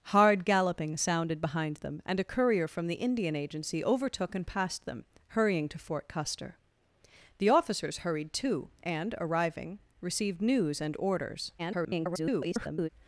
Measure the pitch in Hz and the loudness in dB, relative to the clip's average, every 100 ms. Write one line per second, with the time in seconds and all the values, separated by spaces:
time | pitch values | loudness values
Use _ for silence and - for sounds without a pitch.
0 | - 202 208 202 180 190 185 175 156 156 | 6 8 8 6 4 4 4 0 -4 -2
1 | - 170 165 160 160 160 156 151 143 147 | 0 2 0 -2 0 0 -2 -4 -6 -8
2 | - 190 185 - 254 202 156 - 170 170 | -2 -2 0 2 2 4 0 -2 -4 -2
3 | 247 240 170 151 147 156 156 165 - 254 | 0 0 0 -2 -4 -6 -4 -2 2 2
4 | 262 - 180 190 170 196 185 - - - | 0 -4 -4 -4 -4 -2 -2 -4 -8 -12
5 | - - _ 226 220 175 147 156 - 151 | -14 -20 _ 2 2 2 -2 -8 -8 -8
6 | - 160 151 - 135 - _ _ _ _ | -6 -6 -6 -6 -10 -16 _ _ _ _
7 | - - - _ 196 302 - 202 151 - | -20 -20 -20 _ 6 6 4 -4 -4 -4
8 | 175 156 156 - 269 165 - - 175 160 | -4 -4 -4 -2 0 -2 -4 -10 -4 -4
9 | 190 233 170 165 170 - 160 202 _ _ | -4 -4 -2 0 0 -2 -10 -12 _ _
10 | 180 - 208 175 220 269 156 143 151 151 | -6 -2 -2 0 2 2 2 0 -4 -2
11 | 190 185 139 - - - 170 180 165 175 | -2 -2 -4 -8 -10 -8 -6 -4 -2 -2
12 | 170 170 160 214 165 - - 151 160 - | -2 -2 0 0 0 -4 -4 -4 -4 -6